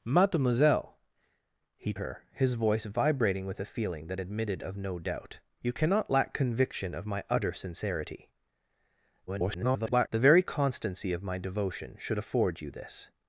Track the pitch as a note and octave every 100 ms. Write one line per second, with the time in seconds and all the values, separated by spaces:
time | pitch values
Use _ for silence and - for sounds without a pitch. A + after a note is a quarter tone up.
0 | A2+ D3+ G3 D#3 B2+ A#2+ D3+ A#2+ - _
1 | _ _ _ _ _ _ _ _ - G2+
2 | D2 C2 _ - C3 A#2+ A2+ A2 G#2 A2+
3 | C#3+ C#3 G#2+ F#2+ F#2+ F#2+ G2 - G#2 D#2+
4 | E2+ F#2 F#2 G#2 A2 F#2+ F2 G2 G2 F2
5 | F2 E2+ - - _ _ A#2+ - D#3 G3+
6 | - C3+ - - B2+ A#2 C3 - F#2 D#2
7 | G2+ G2+ - B2 G2+ - F#2 E2+ G#2 E2+
8 | D2+ - - _ _ _ _ _ _ _
9 | _ _ - G2 G2 F#2 A#2 B2+ A2 B2
10 | - A2+ C3 E3+ F3+ - C#3 - G#2 F#2
11 | F#2+ F2 G2 F#2 F#2 G2 G2 - B1+ -
12 | - G#2 - B2+ G2+ E2+ D2 - - -
13 | - _